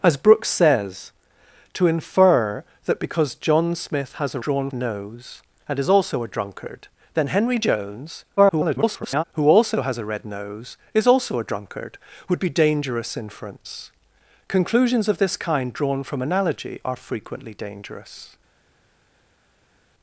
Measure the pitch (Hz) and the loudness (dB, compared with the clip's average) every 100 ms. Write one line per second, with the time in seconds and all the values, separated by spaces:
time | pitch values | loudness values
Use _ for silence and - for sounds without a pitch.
0 | 180 147 214 214 - - 165 123 101 92 | 4 4 6 6 4 4 4 4 0 -10
1 | - _ _ _ _ _ _ - 175 165 | -18 _ _ _ _ _ _ 0 0 0
2 | - - 190 143 107 107 - _ - - | -2 4 6 6 2 -4 -10 _ -4 -4
3 | - - 147 - - 156 170 170 - 147 | -2 -2 -2 -2 2 2 2 -4 -4 -6
4 | 135 - 143 131 131 139 135 131 123 101 | -6 -6 -4 -4 -2 -2 -2 -4 -4 -6
5 | 101 120 - - _ _ - 135 139 196 | -8 -14 -18 -20 _ _ -6 -4 2 2
6 | 190 135 117 - 101 - - - - _ | 2 -4 -4 -6 -6 -8 -14 -14 -20 _
7 | _ - 139 180 240 247 160 110 101 104 | _ -4 0 0 0 0 0 -2 -4 -10
8 | 151 - _ - 196 160 165 123 220 - | -14 -16 _ 4 4 4 0 0 0 -2
9 | - 139 165 - 147 185 233 165 127 120 | -4 -2 -2 2 6 6 4 0 -2 -4
10 | 107 104 107 101 101 104 120 - _ 214 | -4 -6 -6 -8 -8 -10 -14 -18 _ 0
11 | 220 254 - 123 110 104 101 110 117 - | 4 2 2 -4 -4 -6 -6 -10 -12 -14
12 | - - - 175 180 139 156 151 139 120 | -20 -20 -6 -2 -2 2 2 2 -2 -4
13 | 113 - 107 - 104 - - - - _ | -6 -10 -12 -12 -14 -14 -18 -18 -20 _
14 | _ _ _ _ _ 190 175 240 254 240 | _ _ _ _ _ 0 2 2 4 2
15 | 214 196 190 - - 143 127 120 139 135 | 0 0 -2 -2 -2 -2 -2 -4 -2 -2
16 | 135 135 131 190 190 - 117 110 - 127 | -4 -6 -2 0 -2 -4 -8 -8 -6 -8
17 | - 117 - 107 117 104 104 101 - 107 | -6 -8 -8 -12 -12 -12 -12 -12 -14 -16
18 | 104 - - _ _ _ _ _ _ _ | -16 -20 -20 _ _ _ _ _ _ _
19 | _ _ _ _ _ _ _ _ _ _ | _ _ _ _ _ _ _ _ _ _